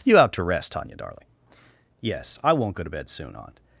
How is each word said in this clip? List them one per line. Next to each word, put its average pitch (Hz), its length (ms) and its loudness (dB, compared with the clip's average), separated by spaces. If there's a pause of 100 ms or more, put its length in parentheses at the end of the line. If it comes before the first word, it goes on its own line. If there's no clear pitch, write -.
'You 226 140 8
out 135 160 6
to 92 100 -4
rest, 85 300 -2
Tanya - 240 -10
darling.' - 280 -14 (760)
'Yes, 98 420 -6
I 147 100 4
won't 113 220 0
go 90 80 -8
to 80 60 -8
bed 76 180 -10
soon, 60 280 -12
aunt. 52 260 -20 (180)